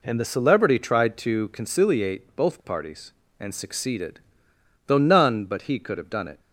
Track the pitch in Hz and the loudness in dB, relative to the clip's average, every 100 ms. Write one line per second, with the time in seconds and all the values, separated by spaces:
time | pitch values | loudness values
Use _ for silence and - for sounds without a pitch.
0 | - 117 117 131 127 208 196 127 - 117 | -4 -4 -2 0 4 4 4 2 2 2
1 | 117 - 117 110 107 - 113 - 208 131 | 2 0 -2 -2 -4 -8 -6 0 2 2
2 | 95 95 _ - 165 - - 85 78 76 | -2 -6 _ -4 -4 -4 -8 -8 -8 -14
3 | - _ _ _ 101 - 98 - 131 113 | -20 _ _ _ -12 -10 -10 -8 -6 -6
4 | 85 - _ _ _ _ _ _ - 143 | -8 -12 _ _ _ _ _ _ 0 2
5 | 147 185 143 110 95 98 - 127 - 90 | 6 6 6 2 -4 -6 -4 -6 -6 -8
6 | 92 110 90 73 _ | -6 -8 -8 -14 _